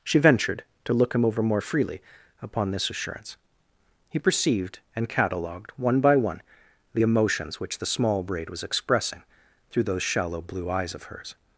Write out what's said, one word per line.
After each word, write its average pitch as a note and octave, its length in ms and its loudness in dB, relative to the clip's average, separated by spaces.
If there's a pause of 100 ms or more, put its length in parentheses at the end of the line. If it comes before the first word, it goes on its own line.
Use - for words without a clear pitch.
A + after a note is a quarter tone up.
She - 160 2
ventured C#3 440 4 (220)
to - 80 0
look A#2+ 200 2
him A#2+ 100 2
over A2+ 200 0
more G#2+ 180 0
freely, - 400 -4 (400)
upon G#2 300 -4
this F#2+ 180 -4
assurance. - 480 -10 (720)
He - 100 -4
perceived A#2 600 0 (160)
and A2+ 120 -2
catalogued, F2 680 -2
one B2 240 2
by C#3+ 160 8
one, G2 240 0 (520)
the A2+ 100 2
emotions A2 600 2
which - 180 -8
the F#2 80 -6
small G#2 360 0
braid F2 260 -6
was F2+ 140 -10
expressing - 600 -2 (480)
through A#2+ 120 2
those F#2 200 -2
shallow E2+ 380 -2
blue F2 280 -8
eyes F2+ 260 -4
of - 100 -16
hers. - 300 -16 (240)